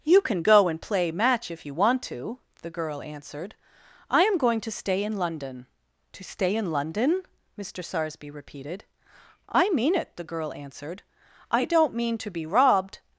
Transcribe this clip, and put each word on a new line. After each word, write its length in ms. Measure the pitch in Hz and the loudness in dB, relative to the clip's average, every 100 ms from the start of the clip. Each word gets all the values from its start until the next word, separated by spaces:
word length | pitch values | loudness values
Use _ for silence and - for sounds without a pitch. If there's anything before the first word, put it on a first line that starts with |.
"You 160 | 302 381 | 6 4
can 220 | - 190 | 6 0
go 300 | 165 208 185 | 6 6 6
and 100 | 160 | 0
play 320 | - 202 175 | -2 0 0
match 400 | 170 240 247 - | 0 0 0 -4
if 140 | 165 143 | -10 -8
you 80 | |
want 280 | 139 214 254 | 0 2 2
to," 360 | - 123 143 254 _ _ | -4 -8 -8 -10 _ _
the 80 | 170 | -10
girl 320 | 165 160 147 | -6 -6 -6
answered. 520 | 127 151 - 147 196 - _ _ - - _ | -8 -12 -12 -12 -12 -14 _ _ -20 -20 _
"I 120 | 285 | 2
am 160 | 415 370 | 4 4
going 240 | 247 226 | 2 0
to 100 | 220 | -4
stay 320 | - - 190 | -6 -2 0
in 140 | 208 208 | 0 -2
London." 480 | 175 160 135 127 120 _ _ _ _ | -2 -4 -8 -10 -16 _ _ _ _
"To 100 | - | -16
stay 320 | 185 - 185 220 | -16 -2 0 0
in 160 | 196 | 0
London?" 520 | 151 151 180 262 370 - _ _ - | -2 -2 0 0 0 -4 _ _ -12
Mister 240 | 196 - | -10 -10
Sarsby 480 | 175 170 156 - 147 | -6 -4 -4 -6 -12
repeated. 560 | 147 - 143 139 190 _ _ _ - - _ - | -14 -14 -12 -10 -10 _ _ _ -20 -20 _ -2
"I 180 | 240 392 | 0 2
mean 240 | 302 262 370 | 2 2 0
it," 200 | 135 - | -2 -10
the 80 | |
girl 300 | 160 165 156 | -8 -6 -6
answered. 480 | 143 143 - 143 190 _ _ _ _ - | -6 -12 -10 -10 -10 _ _ _ _ -2
"I 140 | 240 320 | 0 4
don't 280 | 339 311 | 4 4
mean 240 | 233 233 226 | 2 -2 -2
to 100 | 208 | -6
be 160 | 165 156 | -6 0
robbed. 540 | 202 262 196 190 - _ | 4 6 4 0 -16 _